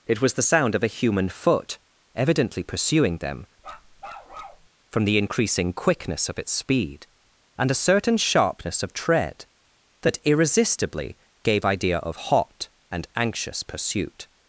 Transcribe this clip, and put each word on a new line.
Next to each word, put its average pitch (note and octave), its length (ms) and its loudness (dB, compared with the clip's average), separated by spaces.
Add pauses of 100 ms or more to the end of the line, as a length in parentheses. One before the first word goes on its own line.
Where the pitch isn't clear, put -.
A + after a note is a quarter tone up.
It A2 160 0
was B2+ 120 4
the - 80 -2
sound C3 340 2
of G2 80 0
a A#2 40 0
human G2 420 2
foot, - 500 0 (360)
evidently C3 480 0
pursuing A#2+ 540 0
them, C#2+ 280 -8 (1500)
from A2 140 2
the G#2 120 4
increasing G2+ 560 0
quickness - 560 -2
of - 100 -8
its - 140 -4
speed, F#2+ 540 -2 (500)
and C3 140 0
a C3+ 40 0
certain G3+ 420 2
sharpness - 680 0
of F#2+ 100 -8
tread, D3 520 -2 (580)
that B2 200 0
irresistibly D3 920 2 (260)
gave G#2 220 2
idea F#2 340 2
of E2 180 -6
hot - 520 -2 (220)
and F2 160 -6 (100)
anxious - 460 -4
pursuit. - 640 -6 (220)